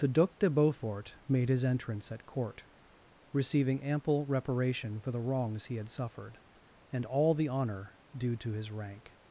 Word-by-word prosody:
The 140 - +5
Duc 165 +7 +4
de 200 - +6
Beaufort 140 -9 +2
made 130 -2 +3
his 130 -1 +4
entrance 120 -5 -1
at 110 - -10
court, 120 -6 -5 0.7
receiving 135 0 +3
ample 145 +1 +1
reparation 125 -4 0
for 120 +5 -4
the 120 -1 -3
wrongs 120 -4 -1
he 125 -2 -5
had 110 0 -6
suffered, 120 -3 -6 0.5
and 125 -1 -2
all 150 +7 +4
the 155 0 +2
honor 110 -8 -3 0.2
due 125 -2 -1
to 115 -1 -5
his 110 0 -6
rank. 105 +1 -10
125 Hz, 170 wpm, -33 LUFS, 110-140 Hz, 0.7 s, de